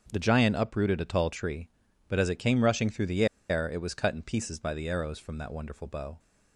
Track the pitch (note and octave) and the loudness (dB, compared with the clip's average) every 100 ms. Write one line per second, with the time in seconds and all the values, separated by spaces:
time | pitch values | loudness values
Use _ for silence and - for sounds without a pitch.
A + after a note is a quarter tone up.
0 | - G2+ A2 A#2+ A2+ F2+ A2 G#2+ G2+ F2+ | -4 -2 4 6 6 4 0 2 2 2
1 | E2 F#2+ E2 - F2+ D2+ E2 _ _ _ | 2 2 2 0 -6 -6 -10 _ _ _
2 | _ F#2+ F2+ F2 A#2+ B2 A#2 A2+ A2 - | _ 0 2 2 2 4 4 4 -2 0
3 | F#2+ F#2 G#2+ _ - E2 D#2+ F2 F2 - | -2 2 0 _ -2 -2 0 -4 -6 -2
4 | G#2 D#2+ - A2+ - D#2 D#2 D2+ D#2 F2+ | -2 -2 -4 -4 -4 -6 -6 -4 -2 -2
5 | D#2 D2+ - D#2 C#2+ D#2 D#2 D#2 C#2 D2+ | -4 -8 -10 -10 -8 -8 -10 -10 -10 -8
6 | C#2+ E2 _ _ _ | -10 -12 _ _ _